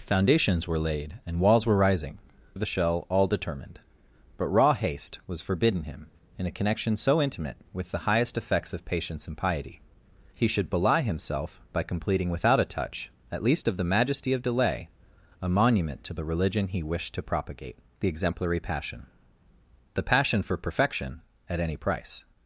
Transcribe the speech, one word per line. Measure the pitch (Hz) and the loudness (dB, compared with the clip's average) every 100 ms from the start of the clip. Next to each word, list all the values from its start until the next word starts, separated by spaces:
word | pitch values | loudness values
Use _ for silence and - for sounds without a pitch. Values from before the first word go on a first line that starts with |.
Foundations | - 95 98 156 - 85 85 | 0 2 6 4 4 2 0
were | 80 | 0
laid | 80 76 76 - | 0 -2 -6 -10
and | - 85 | -6 2
walls | 95 113 | 6 6
were | 113 101 | 4 4
rising, | 98 92 73 - - - - | 4 2 -2 -12 -20 -20 -18
of | 95 | -8
the | 104 | -4
shell | - 85 85 - | 0 0 0 0
all | 95 98 | 2 2
determined; | 104 - 71 - - _ _ _ _ - - | 2 -2 -8 -12 -18 _ _ _ _ -20 -6
but | 78 | 2
raw | 98 139 | 4 4
haste | 117 92 71 - - - | 4 0 -2 -6 -6 -10
was | 87 | -8
forbidden | - 87 113 92 | -4 2 2 2
him | 76 67 - _ _ - | -6 -10 -16 _ _ -6
in | 90 | -6
a | |
connection | - 101 107 - 107 | 0 0 2 0 2
so | - 160 | 2 2
intimate | 139 - 76 - - | 2 -2 -6 -8 -10
with | 90 90 | -8 -4
the | 87 - | -4 0
highest | 110 120 120 | 2 2 -2
effects | - 90 - | 0 0 0
of | 90 | -8
patience | - 87 - 80 - | -4 -4 -2 -6 -8
and | 76 | -4
piety; | 95 78 69 - - - _ - - | -2 -2 -6 -16 -20 -20 _ -20 -20
he | - 117 | -2 0
should | - 87 | 2 0
belie | 90 98 151 | 2 2 2
himself | 123 82 - 71 78 - - | 0 -2 -2 -4 -6 -12 -6
by | 85 | -6
completing | - 87 - 95 87 | -2 -4 0 0 0
without | 85 113 127 | 0 2 2
a | - | 2
touch | - 64 - - _ - | -2 -6 -8 -14 _ -10
at | - | -2
least | 110 160 - | 0 2 0
of | 90 | 0
the | |
majesty | 87 98 127 135 127 | 0 2 2 0 -2
of | 127 | -2
delay | 127 120 113 60 85 _ - _ - _ | 0 2 0 0 -10 _ -20 _ -20 _
a | 90 | 0
monument | 92 117 110 80 67 | 4 4 4 0 -6
to | - | -8
the | 82 | -6
religion | 78 82 95 104 95 | -2 0 2 2 -2
he | 92 | -4
wished | 76 85 - | -2 -4 -4
to | - | -8
propagate, | - 80 - 69 65 - _ _ | -4 -4 -4 -12 -12 -14 _ _
the | 98 | -2
exemplary | 80 90 87 90 87 | 0 -2 0 0 0
passion, | - 76 - 58 - _ _ _ _ - _ - _ | -2 -4 -4 -14 -16 _ _ _ _ -20 _ -20 _
the | - | -6
passion | - 131 135 107 | 2 2 4 0
for | - 87 | 0 -2
perfection | - - 139 - 65 69 - _ - | -2 0 0 0 -8 -10 -18 _ -6
at | 85 | -2
any | 82 - | -2 -2
price. | - - - - _ _ | -4 -4 -6 -12 _ _